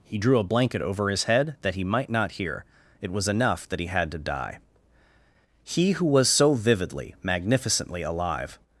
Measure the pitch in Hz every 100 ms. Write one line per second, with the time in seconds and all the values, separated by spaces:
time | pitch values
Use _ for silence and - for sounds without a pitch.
0 | _ 107 113 127 95 113 127 101 87 98
1 | 101 98 - 117 151 143 98 92 92 117
2 | - 113 98 - 87 - - _ _ _
3 | 98 98 98 104 123 87 - 87 85 92
4 | 82 82 73 71 55 - _ _ _ _
5 | _ _ _ _ _ _ - - 185 180
6 | 170 135 123 - 143 131 107 107 82 69
7 | 60 - 92 90 95 131 110 - - 87
8 | 78 82 87 71 64 - _ _